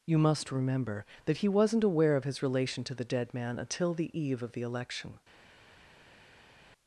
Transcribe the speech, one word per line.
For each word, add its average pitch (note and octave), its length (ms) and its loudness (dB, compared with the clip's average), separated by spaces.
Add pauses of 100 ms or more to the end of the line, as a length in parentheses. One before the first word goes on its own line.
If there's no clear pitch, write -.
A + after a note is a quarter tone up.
"You D#3+ 100 4
must D#3 340 4
remember C3 540 -2 (200)
that D#3 120 2
he G#3 100 0
wasn't G#3 360 4
aware D#3+ 320 4
of C3 80 2
his C3+ 180 -4
relation C3 440 0
to C3+ 100 -8
the B2 100 -4
dead B2 300 -4
man A#2+ 240 -4
until F3 340 -2
the E3 160 -2 (100)
eve C3+ 220 -2
of A#2 120 -8
the A#2+ 100 -6
election." A#2+ 560 -8 (1700)